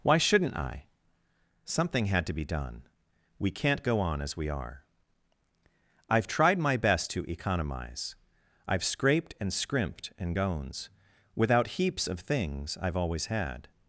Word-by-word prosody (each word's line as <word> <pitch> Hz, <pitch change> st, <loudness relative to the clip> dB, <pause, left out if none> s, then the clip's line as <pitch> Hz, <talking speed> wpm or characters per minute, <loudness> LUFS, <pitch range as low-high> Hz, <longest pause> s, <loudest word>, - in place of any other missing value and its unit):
"Why 150 Hz, +2 st, +7 dB
shouldn't 175 Hz, +3 st, +5 dB
I? 70 Hz, -6 st, -6 dB, 0.8 s
Something 160 Hz, -9 st, +1 dB
had 95 Hz, -4 st, +2 dB
to -, -, -3 dB
be 80 Hz, 0 st, -4 dB
done. 70 Hz, -6 st, -6 dB, 0.6 s
We 100 Hz, -, 0 dB
can't 140 Hz, +4 st, +1 dB
go 120 Hz, -5 st, +2 dB
on 80 Hz, -7 st, -1 dB
as 70 Hz, +2 st, -5 dB
we 75 Hz, -2 st, -3 dB
are. 65 Hz, -5 st, -7 dB, 1.3 s
I've 115 Hz, 0 st, +4 dB
tried 170 Hz, +4 st, +5 dB
my 140 Hz, -5 st, +3 dB
best -, -, +3 dB
to -, -, -3 dB
economize 75 Hz, -9 st, -4 dB, 0.5 s
I've -, -, 0 dB
scraped 150 Hz, +5 st, +2 dB
and 100 Hz, -4 st, -3 dB
scrimped, -, -, -2 dB
and 85 Hz, -1 st, -4 dB
gones 90 Hz, -8 st, -3 dB, 0.4 s
without 120 Hz, +1 st, +3 dB
heaps 185 Hz, -1 st, +1 dB
of 95 Hz, -1 st, -4 dB
things 80 Hz, -, -3 dB
I've 95 Hz, -1 st, -2 dB
always 85 Hz, -3 st, -1 dB
had. 95 Hz, -, -4 dB
95 Hz, 145 wpm, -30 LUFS, -, 1.3 s, Why